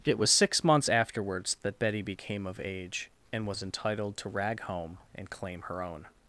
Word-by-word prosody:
It - - +3
was - - +6
six 200 -1 +7
months 150 -4 +6
afterwards 105 -5 +1
that 100 -1 -4
Betty 105 -3 0
became 100 +1 -7
of 95 - -9
age 95 -2 -6 0.2
and 110 -1 -3
was 100 -1 -5
entitled 105 +2 -4
to 100 - -6
rag 100 +3 -2
home 90 -2 -8 0.2
and 100 -2 -13
claim 90 -3 -10
her 90 +1 -6
own. 85 -4 -10
100 Hz, 190 wpm, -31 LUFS, 95-110 Hz, 0.2 s, six